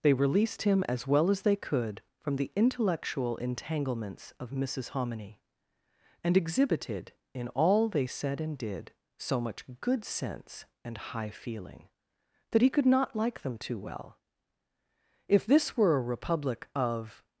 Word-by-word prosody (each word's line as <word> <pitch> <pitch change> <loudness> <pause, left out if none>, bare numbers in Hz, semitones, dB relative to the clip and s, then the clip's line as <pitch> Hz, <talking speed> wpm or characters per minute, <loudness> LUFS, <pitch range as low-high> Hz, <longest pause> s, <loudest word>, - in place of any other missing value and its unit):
They 145 -2 +7
released 140 - +2
him 195 -2 +4
as 125 +1 -2
well 145 +6 +4
as 200 -1 +1
they 205 -2 +5
could 120 - -3 0.2
from 145 -3 -2
the 140 0 -2
intellectual 185 - +1
entanglements 125 -4 -4
of 125 - -9
Missus 135 -2 -3
Hominy; 115 -5 -5 0.8
and 175 +1 +3
exhibited, 190 +10 +1 0.2
in 120 -1 -5
all 185 - +4
they 150 -11 0
said 140 +3 -4
and 155 -2 -4
did, 105 -9 -7 0.2
so 130 - -2
much 120 -2 -5 0.2
good 250 -2 0
sense - - -6 0.2
and 115 -1 -8
high 110 0 -6
feeling, 110 -2 -10 0.6
that 225 +1 +4
he 260 - +9
could 280 0 +2
not 260 -1 +4
like 225 +2 -1
them 125 -5 -5
too 120 - -5
well. 95 - -10 1.1
'If 200 0 +5
this 285 +4 +4
were 185 -10 +6
a - - +1
republic 125 +1 -3
of 115 -5 -2
140 Hz, 150 wpm, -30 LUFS, 120-200 Hz, 1.1 s, he